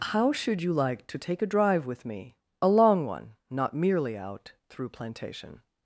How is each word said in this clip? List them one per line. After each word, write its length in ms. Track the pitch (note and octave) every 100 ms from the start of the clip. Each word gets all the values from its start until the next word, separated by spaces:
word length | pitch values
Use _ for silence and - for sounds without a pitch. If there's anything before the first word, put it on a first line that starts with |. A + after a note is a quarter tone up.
How 260 | - G#3+ B3
should 320 | D4 - G3+
you 100 | F3
like 320 | D#3+ C3 B2 -
to 120 | D3
take 220 | - F3
a 40 |
drive 400 | G#3+ G3+ G#3 F3+
with 200 | B2+ A#2+
me? 300 | A#2 G#2 G#2 _ _ _
A 60 | F#3
long 380 | G#3 A3+ F#3+
one, 300 | C3 D2+ A2+ - _
not 260 | C3 C3
merely 420 | C#3+ F#3 F#3 C3 G#2+
out 360 | F#2+ G2 - _ _
through 220 | - B2
"Plantation." 720 | - A#2 A2+ G#2+ - - - _ _